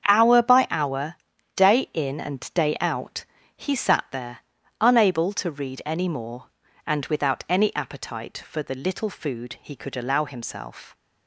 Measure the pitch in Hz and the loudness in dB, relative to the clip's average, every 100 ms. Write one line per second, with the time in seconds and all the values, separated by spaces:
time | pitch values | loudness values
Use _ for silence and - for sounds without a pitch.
0 | - 208 233 240 240 247 - 160 143 135 | 4 4 6 6 6 4 4 -2 -2 -2
1 | 151 - _ _ _ - 190 240 - - | -4 -8 _ _ _ 4 6 6 0 -4
2 | 139 147 147 139 - - 151 - 170 127 | -2 -4 -6 -8 -4 0 0 0 -2 -4
3 | - - - _ _ _ - 269 - 139 | -6 -14 -16 _ _ _ -4 -2 2 0
4 | - 135 123 120 _ _ _ _ 226 247 | 0 -8 -8 -12 _ _ _ _ 4 6
5 | 202 165 175 202 175 143 135 131 - 160 | 4 4 -2 -2 -6 -4 -8 -6 -6 -2
6 | 180 143 113 123 - _ _ _ - 151 | -2 -2 -6 -10 -14 _ _ _ -4 -4
7 | - 151 143 127 - 185 214 - - 139 | -2 0 0 -2 0 2 2 0 -8 -10
8 | - 113 - - - 156 - 131 160 - | -10 -10 -10 -14 -8 -8 -6 -4 -4 -4
9 | 214 - 151 117 120 - - 139 143 127 | -6 -4 -6 -6 -8 -12 -12 -10 -8 -6
10 | 120 139 151 123 117 104 117 - - _ | -2 0 -2 -6 -10 -10 -12 -14 -20 _
11 | _ _ | _ _